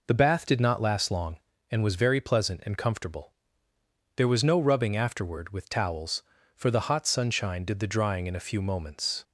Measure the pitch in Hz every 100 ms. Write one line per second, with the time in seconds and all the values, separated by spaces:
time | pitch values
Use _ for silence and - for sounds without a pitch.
0 | - 117 143 165 - 196 120 120 110 104
1 | - 90 82 80 _ _ _ 110 107 90
2 | 120 135 - 117 101 90 - 104 120 110
3 | 90 78 - _ _ _ _ _ _ _
4 | _ - 123 123 147 175 143 139 113 104
5 | 120 - 90 80 85 95 - 117 95 80
6 | 80 - _ _ _ _ 127 113 - 151
7 | - - 120 - 101 90 90 101 107 110
8 | 104 92 90 90 - 104 98 95 76 73
9 | - - -